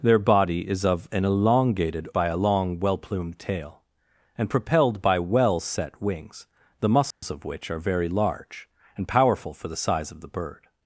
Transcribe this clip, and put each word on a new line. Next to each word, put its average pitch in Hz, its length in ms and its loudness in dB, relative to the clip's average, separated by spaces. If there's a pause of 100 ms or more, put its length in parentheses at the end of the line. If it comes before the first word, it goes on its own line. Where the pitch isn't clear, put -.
Their 113 160 6
body 98 480 4
is 98 160 -2
of 90 280 0
an 95 140 0
elongated 98 880 2
by 87 140 0
a 85 80 -2
long, 92 440 0
well 95 160 0
plumed 90 420 -8
tail, 78 440 -8 (560)
and 110 120 -2
propelled 123 520 2
by 92 180 4
well 95 400 2
set - 400 -8
wings, 90 460 -6 (340)
the 110 80 2
muscles 131 420 0
of 71 140 -10
which 73 260 -8
are 82 80 -4
very 87 300 0
large - 600 -2 (260)
and 95 100 -4
powerful 123 460 2
for - 160 -12
the 78 80 -8
size 78 360 -2
of 80 100 -16
the 71 100 -16
bird. 82 360 -8 (180)